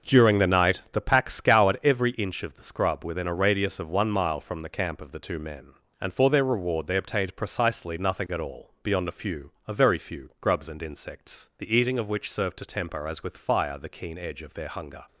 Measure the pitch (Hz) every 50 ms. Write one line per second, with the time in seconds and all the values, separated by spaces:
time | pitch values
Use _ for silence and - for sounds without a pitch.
0 | _ - 139 127 117 110 104 101 98 90 95 92 90 90 92 - - _ - 107
1 | - - 135 131 - - - - - 127 117 110 104 95 98 - - 147 131 120
2 | 123 123 123 - 104 95 90 - - 82 - - - - - - 104 87 78 73
3 | - 85 82 87 87 87 87 87 95 101 101 98 98 98 - - 87 78 85 98
4 | 107 110 104 98 90 82 78 71 - - 90 82 80 80 - - 95 85 80 -
5 | 78 71 71 90 - - 90 78 78 78 73 69 71 67 _ _ _ _ _ _
6 | 98 95 - - 131 135 143 143 135 131 127 101 90 87 82 80 78 87 92 95
7 | 95 - - 104 98 92 - - 110 - - - 120 113 113 - - 87 82 82
8 | 95 95 95 - 98 87 90 80 78 71 65 62 - _ _ _ _ 104 98 92
9 | 90 85 - - - 104 85 73 69 69 _ _ _ - 104 110 139 117 90 80
10 | - - 85 73 67 - _ _ - 107 92 82 - 82 78 78 80 78 71 -
11 | - 80 76 _ _ - - - - _ _ _ 110 98 110 120 123 123 131 123
12 | 110 104 104 104 - - - - 98 90 - - - - - 104 90 82 - 76
13 | 76 78 85 - - 92 _ - _ - 123 98 80 73 69 71 71 78 - -
14 | - 85 82 87 87 82 78 - 80 76 _ 85 78 73 - 92 80 73 69 -
15 | - _ _ _